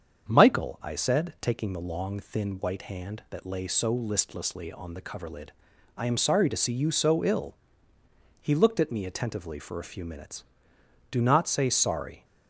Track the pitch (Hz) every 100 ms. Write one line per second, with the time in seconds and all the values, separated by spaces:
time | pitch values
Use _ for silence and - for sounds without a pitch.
0 | _ _ - 120 196 - 71 - - 78
1 | - 127 170 - - 117 101 90 87 85
2 | 95 101 - 110 101 95 104 95 - 95
3 | 92 110 - 90 92 92 92 - 113 123
4 | 113 101 - 95 - 90 82 - 90 87
5 | - 95 - 73 76 - _ _ _ -
6 | 120 120 - 180 160 107 - 120 151 -
7 | 156 160 185 208 143 - _ _ _ _
8 | _ _ _ _ - 147 220 220 165 110
9 | 92 - 117 104 82 73 - 87 76 101
10 | 85 73 - - - _ _ _ _ _
11 | _ 127 120 147 170 - 135 - 117 80
12 | 69 69 _ _